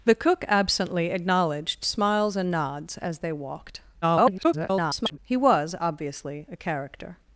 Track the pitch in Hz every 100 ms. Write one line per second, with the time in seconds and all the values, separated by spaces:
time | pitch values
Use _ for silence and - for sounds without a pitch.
0 | - 226 320 359 - 202 190 - 185 180
1 | 170 185 175 185 170 147 160 - - -
2 | 208 208 208 196 180 170 139 143 160 -
3 | 175 160 170 151 135 151 - - - -
4 | 165 170 226 185 226 156 165 190 165 -
5 | 220 151 - 254 269 175 156 180 170 151
6 | 147 139 143 147 156 175 175 147 139 -
7 | 175 175 _